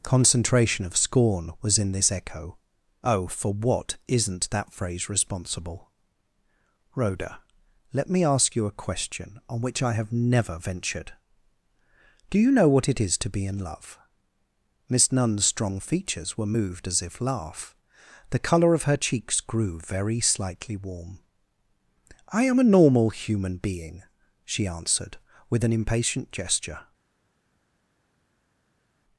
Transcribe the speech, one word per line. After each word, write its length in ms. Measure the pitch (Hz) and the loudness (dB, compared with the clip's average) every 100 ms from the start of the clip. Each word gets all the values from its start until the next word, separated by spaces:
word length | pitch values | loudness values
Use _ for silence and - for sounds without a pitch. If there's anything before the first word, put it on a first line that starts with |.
Concentration 800 | - 131 123 120 110 123 113 - | 2 4 4 4 4 2 2 0
of 140 | 92 - | -4 -2
scorn 540 | - 131 117 92 82 - | 2 4 4 0 -6 -8
was 160 | 110 104 | 0 2
in 140 | 101 | 2
this 200 | 95 - | 0 0
echo. 460 | 95 - - 90 - _ _ _ _ | 0 -8 -12 -14 -16 _ _ _ _
"Oh, 240 | 123 104 90 | -2 0 -2
for 260 | - 107 | -4 -4
what 440 | 104 120 95 - - - | -2 0 -2 -4 -12 -2
isn't 420 | 123 98 90 - | 0 0 -4 -4
that 240 | 104 - | -4 -6
phrase 340 | - 90 87 - | -10 -8 -6 -4
responsible!" 840 | 101 - 95 85 - 85 85 - _ _ _ _ _ _ _ _ _ _ | -2 -2 -4 -8 -8 -8 -14 -18 _ _ _ _ _ _ _ _ _ _
"Rhoda, 460 | 139 110 92 85 - _ _ _ _ _ | -2 -2 -2 -10 -12 _ _ _ _ _
let 160 | 127 - | -6 0
me 160 | 185 | 2
ask 300 | 165 135 - | 2 2 2
you 100 | 120 | 0
a 140 | 104 - | -4 -4
question 600 | - 90 - - 85 104 - | -8 -6 -8 -10 -14 -16 -10
on 140 | 120 | -6
which 220 | 127 - | -4 -2
I 100 | 127 | -2
have 180 | 110 107 | -2 -2
never 460 | 117 120 123 110 82 | 0 4 2 2 -6
ventured. 560 | 98 90 - 85 - - _ _ _ _ _ _ _ _ _ _ _ | -6 -6 -6 -8 -12 -20 _ _ _ _ _ _ _ _ _ _ _
Do 80 | 196 | 2
you 120 | 240 | 4
know 160 | 269 151 | 6 6
what 220 | 135 135 | 6 4
it 100 | 127 | 0
is 160 | 98 - | 0 0
to 100 | - | -2
be 160 | 104 | -4
in 140 | 98 98 | -4 -6
love?" 400 | 87 - - - _ _ _ _ _ _ _ _ _ | -6 -10 -16 -20 _ _ _ _ _ _ _ _ _
Miss 220 | 127 - | 2 4
Nunn's 340 | 127 120 104 | 4 2 2
strong 340 | 101 - 104 95 | 0 0 -4 -4
features 560 | - 170 190 - 80 | -4 -4 -4 -8 -8
were 220 | - 104 110 | -4 -2 -2
moved 320 | 98 90 95 | -2 -6 -4
as 140 | 90 | -4
if 200 | 90 - | -4 -6
laugh; 540 | 123 127 78 - - _ _ _ - - - | -6 -4 -8 -14 -16 _ _ _ -20 -20 -4
the 100 | 127 | -4
colour 340 | - 170 170 | 4 6 6
of 100 | 160 | 4
her 140 | 139 143 | 2 0
cheeks 440 | - 123 - - | 0 -4 -2 -6
grew 380 | - 113 104 82 | -2 -2 -2 -4
very 420 | - 95 104 117 | -6 -4 -2 0
slightly 560 | - - 95 90 - 101 | 0 -2 -6 -10 -12 -10
warm. 420 | 98 90 85 95 _ _ _ _ _ _ _ _ _ - - | -10 -12 -14 -16 _ _ _ _ _ _ _ _ _ -20 -4
"I 140 | 202 | 0
am 140 | 262 254 | 2 4
a 120 | 254 | 8
normal 400 | 190 151 123 113 | 10 10 8 4
human 480 | - - 104 92 90 | 0 -4 -2 -2 -4
being," 460 | 104 90 80 87 - _ _ _ - | -4 -6 -10 -16 -20 _ _ _ -8
she 200 | - 98 | -4 -4
answered, 520 | 82 82 - - - _ - _ | -4 -2 -4 -4 -16 _ -20 _
with 160 | 113 117 | 0 2
an 80 | |
impatient 580 | 113 110 117 117 135 - | 2 2 0 0 -4 -8
gesture. 560 | - 90 - - 78 - _ _ _ _ _ _ _ _ _ _ _ _ _ _ _ _ _ _ _ _ _ _ | -10 -4 -4 -4 -14 -18 _ _ _ _ _ _ _ _ _ _ _ _ _ _ _ _ _ _ _ _ _ _